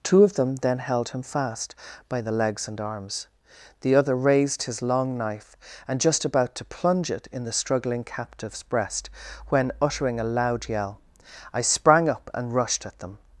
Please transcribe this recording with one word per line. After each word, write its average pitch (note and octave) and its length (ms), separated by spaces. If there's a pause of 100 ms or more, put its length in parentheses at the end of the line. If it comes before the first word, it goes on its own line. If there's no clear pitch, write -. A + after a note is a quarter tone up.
Two F#3+ 200
of G3 100
them C3 240
then B2+ 220
held B2 300
him B2+ 120
fast B2+ 540 (340)
by B2+ 120
the A2 100
legs A2 360
and G#2+ 140
arms, G#2 460 (540)
the C3 140
other C#3 200
raised C#3 480
his A#2 180
long B2+ 360
knife, G#2+ 380 (320)
and C3+ 140
just D#3+ 240
about C3 300
to - 100
plunge F3+ 460
it - 200
in B2 120
the A2+ 80
struggling A#2+ 520
captive's - 600
breast, - 460 (380)
when, C3 240 (100)
uttering C3+ 380
a A2+ 40
loud A#2+ 440
yell, G#2 320 (540)
I A#2 80
sprang D#3+ 480
up - 240
and A#2+ 200
rushed A#2+ 320
at - 140
them. G2 200 (220)